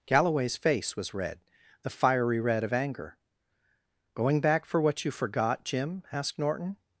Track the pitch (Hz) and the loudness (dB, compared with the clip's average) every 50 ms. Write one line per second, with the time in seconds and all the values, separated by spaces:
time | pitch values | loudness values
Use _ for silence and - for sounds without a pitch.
0 | _ - 135 139 165 180 156 143 127 120 - - - 160 143 104 - - - 110 | _ 4 4 4 4 4 2 0 0 -2 -4 0 2 2 2 2 -2 -6 -8 -8
1 | 92 - - 98 92 85 - - _ _ _ _ _ - _ _ _ - - - | -8 -6 -6 -6 -6 -6 -6 -10 _ _ _ _ _ -20 _ _ _ -8 0 2
2 | - 127 131 127 120 120 117 113 113 120 113 110 110 104 120 123 139 143 127 - | 4 4 4 4 2 2 0 0 2 2 0 0 0 0 0 0 0 -2 -6 -8
3 | 78 80 - _ _ _ _ _ _ _ _ _ _ _ _ _ _ _ _ _ | -10 -14 -14 _ _ _ _ _ _ _ _ _ _ _ _ _ _ _ _ _
4 | _ _ _ - 117 131 147 151 139 156 156 160 - - - 170 151 151 143 - | _ _ _ 0 2 2 2 4 4 2 2 2 -2 0 0 2 2 2 0 0
5 | - 151 - - 131 101 107 123 113 113 123 - _ - - 127 135 156 180 190 | -6 -6 -4 -4 -6 -2 0 0 0 0 -2 -4 _ -4 -4 -4 -4 -4 -6 -10
6 | - - - 143 143 - - - 147 147 151 - 175 185 202 _ _ _ _ _ | -12 -8 -8 -6 -6 -6 -6 -2 -2 -2 -2 -4 -6 -8 -8 _ _ _ _ _